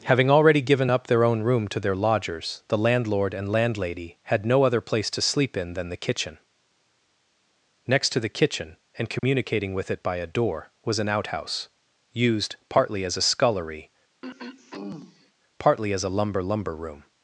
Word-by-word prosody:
Having 130 Hz, +1 st, +5 dB
already 155 Hz, 0 st, +8 dB
given 135 Hz, 0 st, +3 dB
up 125 Hz, +1 st, +1 dB
their 115 Hz, -1 st, +4 dB
own 115 Hz, -2 st, +2 dB
room 115 Hz, -2 st, +1 dB
to -, -, -4 dB
their 100 Hz, -2 st, -1 dB
lodgers, 100 Hz, -5 st, -2 dB
the 110 Hz, -, +1 dB
landlord 105 Hz, -4 st, +1 dB
and 100 Hz, +1 st, -6 dB
landlady 95 Hz, -7 st, -2 dB
had 110 Hz, -2 st, -1 dB
no 130 Hz, +3 st, +4 dB
other 125 Hz, -3 st, +3 dB
place 110 Hz, -2 st, -2 dB
to -, -, -4 dB
sleep 140 Hz, -4 st, +1 dB
in 85 Hz, 0 st, -5 dB
than 90 Hz, -1 st, -7 dB
the 90 Hz, -, -8 dB
kitchen. -, -, -4 dB, 1.5 s
Next -, -, +3 dB
to -, -, 0 dB
the -, -, -4 dB
kitchen, -, -, -1 dB, 0.2 s
and 115 Hz, -2 st, -4 dB
communicating 120 Hz, -6 st, -1 dB
with 95 Hz, -, -5 dB
it -, -, -5 dB
by 90 Hz, -, -3 dB
a 85 Hz, -1 st, -6 dB
door, 115 Hz, +6 st, -3 dB
was 110 Hz, -1 st, 0 dB
an 105 Hz, -1 st, -2 dB
outhouse; 105 Hz, -1 st, -3 dB, 0.5 s
used, 115 Hz, -4 st, 0 dB
partly 100 Hz, -3 st, +1 dB
as 90 Hz, -1 st, -3 dB
a -, -, -5 dB
scullery, 80 Hz, -1 st, +1 dB, 1.7 s
partly 110 Hz, -9 st, +2 dB
as 95 Hz, 0 st, -2 dB
a -, -, -1 dB
lumber 100 Hz, 0 st, -2 dB
lumber 95 Hz, -4 st, -4 dB
room. 75 Hz, -3 st, -12 dB
105 Hz, 170 wpm, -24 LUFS, 95-120 Hz, 1.7 s, already